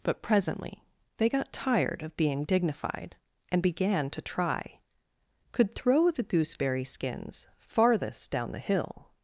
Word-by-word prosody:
But - - -1
presently 205 -4 0 0.3
they 225 +1 +4
got 275 +1 -1
tired 245 - 0
of 155 0 -9
being 145 -3 +1
dignified 170 -3 -2 0.4
and 180 -1 +3
began 185 -4 +1
to - - -6
try 180 -1 -3 0.7
could 230 -3 +2
throw 295 +7 +4
the 245 -7 -3
gooseberry 135 -6 +1
skins 135 - -6
farthest 230 0 +2
down - - -3
the - - -7
hill. - - -2
185 Hz, 135 wpm, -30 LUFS, 155-230 Hz, 0.7 s, they